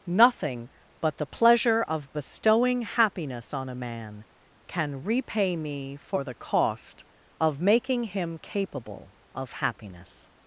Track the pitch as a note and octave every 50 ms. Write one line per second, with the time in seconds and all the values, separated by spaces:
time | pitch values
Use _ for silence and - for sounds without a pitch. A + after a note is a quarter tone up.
0 | _ E3+ F3 G3 A3+ B3+ - - - C#3+ B2 A#2+ A#2 - _ - _ _ _ _
1 | - D#3 - - C#3+ - - - A3+ A#3 A#3 A3+ - B3 A3 A3+ - - D#3+ D#3
2 | C#3 - _ D3+ - - - - - G#3+ A3 A3+ B3 B3+ B3 B3 A#3 F#3+ - -
3 | A3+ G3+ _ F#3 D#3 C#3 B2+ A#2+ A#2+ - - C3+ C3 C3 B2 B2 B2+ A#2+ A#2 A#2
4 | A2+ G#2+ G#2 G#2 A2 _ _ _ _ _ _ _ _ - - F3+ D#3 D3 C#3 C3+
5 | C#3+ G3 A#3 B3+ B3 - - A3 G3+ F#3 F3 E3 D#3 D3+ C#3+ C#3+ C3+ C3+ C#3 C#3+
6 | - - - C#3+ C#3 C3+ A#2+ _ - - - F#3 C#3 A2+ G#2+ - - - - -
7 | - _ _ _ _ _ _ _ D#3+ D#3+ D3 C#3 E3+ G3 G#3+ A#3+ - - B3+ A#3+
8 | A#3+ G3+ - G3+ F3 E3 E3 D#3 - - - G3+ G3 - - C3+ A2+ A2 G2+ -
9 | - - - _ _ _ - B2+ C3+ - - - D3 C3 A2+ - A2 G2+ F2+ F2
10 | - - - - - - _ _ _